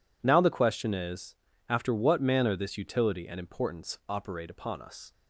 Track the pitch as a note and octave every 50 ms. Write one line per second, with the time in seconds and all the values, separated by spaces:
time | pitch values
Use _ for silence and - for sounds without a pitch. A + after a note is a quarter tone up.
0 | _ _ _ _ - B2+ C#3+ E3+ F3+ E3+ - - B2 A2+ - - - A2+ G2+ F#2
1 | F2 F2 F2+ F2+ - - - _ _ _ _ _ _ - A#2 A#2 - - A#2 G#2+
2 | A2 C#3+ E3+ - C#3 C3 C3 C3 B2+ A2+ G2 F2 G2 F#2 - - F#2+ - - B2
3 | A#2 G#2+ F#2 F2 E2+ - F2 F#2 F2+ - - - B2+ F#2+ E2+ F2 - - - -
4 | _ - G2+ G2+ - - F#2 E2+ E2 E2 F#2+ - - A#2 G2 C#2+ A#1 - - -
5 | - - _ _ _